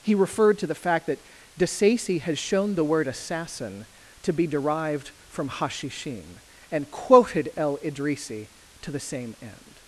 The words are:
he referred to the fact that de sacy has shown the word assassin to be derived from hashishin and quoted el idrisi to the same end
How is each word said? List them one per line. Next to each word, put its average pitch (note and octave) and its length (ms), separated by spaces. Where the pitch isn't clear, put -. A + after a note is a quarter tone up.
he G#3+ 140
referred G#3 440
to F3+ 80
the D3+ 80
fact E3 340
that C#3+ 160
de F3 100
sacy G3+ 540
has D3+ 180
shown G3+ 380
the D#3+ 80
word D3+ 240
assassin B2 800
to F3+ 100
be E3 140
derived D3+ 680
from D3 200
hashishin B2 920
and D3 200
quoted F#3 680
el D3 220
idrisi C#3 720
to - 100
the C#3 100
same B2 420
end - 320